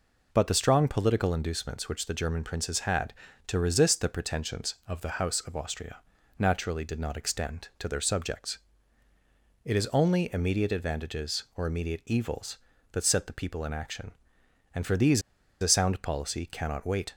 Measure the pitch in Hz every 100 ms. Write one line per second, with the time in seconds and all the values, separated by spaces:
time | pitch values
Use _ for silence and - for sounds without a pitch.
0 | _ _ _ - 104 95 - 135 147 -
1 | 101 90 92 85 82 82 - - - 80
2 | - 80 82 82 78 82 - 82 - 85
3 | 52 - - - - 90 87 90 160 -
4 | 85 - - 80 80 - - - - 87
5 | - - 90 - - 85 - - - -
6 | _ _ _ - 98 92 - 80 80 80
7 | 78 76 - - 76 80 - _ 80 71
8 | - 95 82 - - - _ _ _ _
9 | _ _ _ _ _ _ - 104 107 131
10 | 170 180 175 90 87 98 101 95 85 78
11 | 80 78 76 - - - 85 85 82 80
12 | - 117 - - - - _ _ _ -
13 | - 95 - - 92 82 78 78 78 -
14 | 87 - _ _ _ _ _ - 90 92
15 | 135 127 - _ _ _ 90 - 92 92
16 | - 71 71 80 85 - 80 71 85 98
17 | -